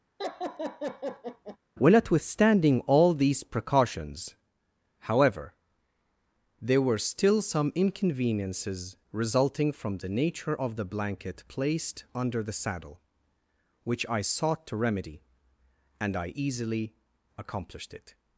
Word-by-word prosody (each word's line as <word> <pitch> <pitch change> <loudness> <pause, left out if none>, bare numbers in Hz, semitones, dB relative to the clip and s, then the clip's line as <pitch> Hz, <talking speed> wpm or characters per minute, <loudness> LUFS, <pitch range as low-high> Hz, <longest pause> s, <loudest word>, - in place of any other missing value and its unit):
well - - +8
"Notwithstanding 180 - +5
all 165 +6 +6
these 140 -2 +2
precautions, 110 - -1 0.7
however, - - +2 1.1
there 130 +4 +3
were 120 -5 +2
still 200 - +3
some 155 -8 0
inconveniences 110 - -2 0.2
resulting 130 +7 +1
from 105 -9 -7
the 95 +1 -9
nature 155 - -2
of 120 -4 -4
the 110 -4 -5
blanket 100 -2 -7
placed 150 +4 -3
under 120 -2 -2
the 110 - -7
saddle, 85 -9 -6 0.8
which 120 +1 -2
I 115 -3 -1
sought 160 - 0
to 110 - -6
remedy, 100 -9 -3 0.8
and 100 -2 -2
I 85 -1 -4
easily 115 -6 -4 0.4
accomplished - - -10
it. - - -18
120 Hz, 105 wpm, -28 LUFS, 105-150 Hz, 1.1 s, well